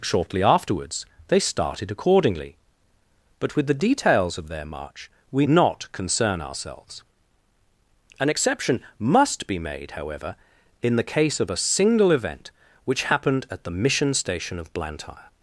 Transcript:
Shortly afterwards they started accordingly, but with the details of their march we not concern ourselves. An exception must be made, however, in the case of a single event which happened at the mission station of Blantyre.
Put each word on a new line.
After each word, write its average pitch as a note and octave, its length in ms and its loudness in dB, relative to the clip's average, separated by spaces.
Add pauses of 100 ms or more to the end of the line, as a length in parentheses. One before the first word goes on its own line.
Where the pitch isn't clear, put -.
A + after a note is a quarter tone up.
Shortly F#2 420 -2
afterwards G#2 640 0 (220)
they F#3 120 4
started F2+ 520 -4
accordingly, G#2+ 640 2 (840)
but - 160 -6
with C#3+ 120 0
the D3 60 0
details C#3 640 2
of D#2+ 100 -10
their D#2 180 -8
march C#2+ 440 -14 (220)
we C#3 160 2
not C#3 440 4
concern F#2+ 500 -2
ourselves. - 640 -12 (1160)
An C3+ 100 0
exception - 520 0 (200)
must F#3+ 480 2
be F#2+ 100 -4
made, D2 340 -8
however, D2+ 440 -8 (460)
in A#2+ 140 2
the A2+ 80 2
case D3+ 360 0
of F#2+ 100 0
a F2+ 80 -4
single G#3 540 4
event G#2 400 -2 (320)
which - 200 -2
happened C#3 460 0
at - 140 -12
the F2 80 -8
mission C3+ 420 0
station F2+ 460 -4
of E2 140 -12
Blantyre. - 580 -10 (100)